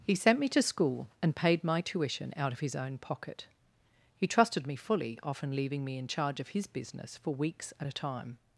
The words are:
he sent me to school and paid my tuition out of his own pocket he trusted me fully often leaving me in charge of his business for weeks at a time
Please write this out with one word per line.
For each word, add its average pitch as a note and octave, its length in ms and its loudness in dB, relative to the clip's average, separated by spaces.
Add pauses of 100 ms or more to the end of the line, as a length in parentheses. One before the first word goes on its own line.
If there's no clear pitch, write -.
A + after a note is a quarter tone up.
he G3+ 120 4
sent A3+ 240 6
me C#4 100 2
to C#4+ 120 6
school C3 480 0 (120)
and E3 140 2
paid E3+ 280 4
my E3 180 2
tuition C#3+ 540 -2
out C#3 160 -2
of B2 80 -8
his C#3+ 160 -4
own C3 220 -4
pocket - 500 -10 (680)
he F#3+ 120 0
trusted G3+ 400 4
me C#3+ 80 -4
fully B2+ 480 0
often C#3 320 -2
leaving C#3 300 0
me C3 120 -4
in B2+ 100 -6
charge C#3+ 320 -2
of C#3 100 -6
his G3+ 180 -2
business - 500 -8
for - 160 -2
weeks D3+ 460 -4
at D3 80 -4
a C#3+ 80 -4
time B2 460 -6 (200)